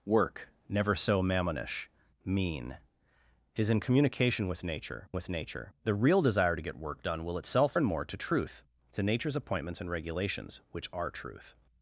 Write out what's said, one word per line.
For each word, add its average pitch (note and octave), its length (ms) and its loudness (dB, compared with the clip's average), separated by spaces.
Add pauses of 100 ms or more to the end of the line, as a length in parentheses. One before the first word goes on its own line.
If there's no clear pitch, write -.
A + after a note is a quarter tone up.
Work, G#2 440 2 (180)
never G2+ 280 2
so G2 260 4
Mammonish, F2+ 680 -2 (380)
mean, E2+ 520 -2 (760)
is G#2+ 140 0
in A2 100 4
communication B2 680 2
with F2+ 160 -4
Nature D2 500 -8
with F#2 160 -6
Nature; D2+ 540 -8
the A2 100 0
real D3 300 6
desire F#2+ 340 4
to D#2 60 -6
get D#2 160 -8
Work D2+ 240 -8
done E2 200 -2
will E2+ 140 -2
itself C3 400 2
and E3+ 100 4
more D#2 200 0
to - 100 -8
truth, - 480 -4 (280)
to - 100 -4
Nature's A#2 340 0
appointments F2 460 -4
and F2+ 80 -6
regulations, E2+ 720 -4 (120)
which - 200 -8
are F2 160 -4
truth. - 460 -12 (260)